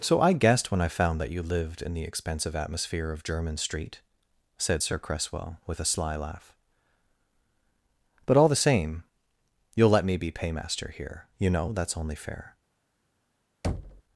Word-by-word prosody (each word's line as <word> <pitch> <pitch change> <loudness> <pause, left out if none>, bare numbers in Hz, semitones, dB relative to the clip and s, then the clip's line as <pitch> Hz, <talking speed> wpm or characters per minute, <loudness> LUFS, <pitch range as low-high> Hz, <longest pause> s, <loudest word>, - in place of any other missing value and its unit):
"So 165 - +4
I 175 +3 +7
guessed 125 - +5
when 95 -3 +1
I 85 - +2
found 80 -1 0
that - - -4
you 85 +1 -5
lived 85 0 -4
in 85 - -6
the 80 -1 -5
expensive 80 0 -4
atmosphere 80 +1 -4
of 80 0 -10
Jermyn 80 -1 -4
Street," - - -5 0.6
said - - +1
Sir - - +1
Cresswell, 85 +1 -6
with - - -7
a - - +3
sly 80 -1 -1
laugh. 75 0 -10 1.7
"But 130 - +5
all 150 +2 +10
the 145 - +3
same, 85 - +3 0.7
you'll 115 0 +8
let 105 -2 +5
me 95 -1 +1
be 85 -2 -4
paymaster 80 -2 -5
here, - - -13
you 95 - +1
know 85 +4 0
that's 85 -3 -2
only 80 -2 -6
fair." - - -12
85 Hz, 160 wpm, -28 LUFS, 80-100 Hz, 1.7 s, all